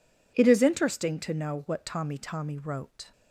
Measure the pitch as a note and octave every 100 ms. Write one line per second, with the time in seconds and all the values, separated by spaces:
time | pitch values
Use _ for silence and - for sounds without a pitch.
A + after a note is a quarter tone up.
0 | _ _ _ - A#3+ A3+ C4+ E4+ D4+ -
1 | E3 D#3 - D#3+ D3+ D3 C#3+ D#3+ - E3+
2 | D3+ C#3 - D#3+ D3+ C#3+ D3+ C#3 - -
3 | - _ _